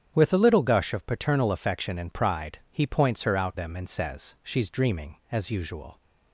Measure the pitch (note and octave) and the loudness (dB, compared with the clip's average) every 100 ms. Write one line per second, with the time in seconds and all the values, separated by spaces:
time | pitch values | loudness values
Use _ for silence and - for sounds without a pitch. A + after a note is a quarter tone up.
0 | _ D#3 D#3 F#3+ A#3 G#3+ A#2+ G#2+ - G#2 | _ 2 4 6 6 6 4 2 2 -6
1 | - A#2+ - C#3+ A2+ F#2 - F2+ - F2 | -4 -4 0 2 2 0 -2 -2 -4 -4
2 | E2+ - G#2+ E2 D#2 - _ - D3 - | -6 -2 0 0 -6 -14 _ -4 -2 2
3 | C#3 A2 A#2 F#2+ F#2 - E2 F2 F2+ - | 2 2 0 0 0 -4 -8 -8 -6 -4
4 | D#2+ C2+ - - - C3+ G#2 - C3 F2 | -6 -6 -10 -12 -6 -4 -4 0 0 0
5 | D2 - _ A#2 G2 G#2 E2 D#2 - - | -8 -16 _ -6 -2 -4 -6 -10 -12 -20
6 | _ _ _ | _ _ _